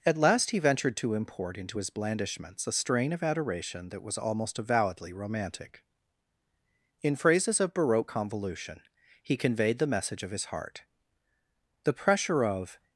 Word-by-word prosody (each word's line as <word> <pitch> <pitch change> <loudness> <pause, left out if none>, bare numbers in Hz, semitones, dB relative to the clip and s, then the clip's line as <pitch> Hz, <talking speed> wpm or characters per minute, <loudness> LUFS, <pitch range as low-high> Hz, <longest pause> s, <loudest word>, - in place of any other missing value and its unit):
At 165 -2 +5
last 215 +13 +6
he 215 - +1
ventured 140 - +3
to 120 -3 -1
import 95 -4 -5
into 100 +2 -7
his 100 0 -3
blandishments 105 -1 -4
a - - -4
strain 125 +5 +2
of 170 +1 -4
adoration 90 - -3
that - - -10
was 105 -2 -4
almost 110 +1 -3
avowedly 105 -7 0
romantic. 100 0 -7 1.2
In 145 -2 +2
phrases 180 +9 +5
of 190 -2 +1
baroque 115 -11 +2
convolution, 105 -4 -6 0.4
he 140 - 0
conveyed 115 -2 +2
the 155 - +3
message 135 - -2
of - - -8
his - - -3
heart. - - -9 1.0
"The - - +3
pressure 190 - +3
of 95 -4 -3
115 Hz, 155 wpm, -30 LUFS, 100-155 Hz, 1.2 s, last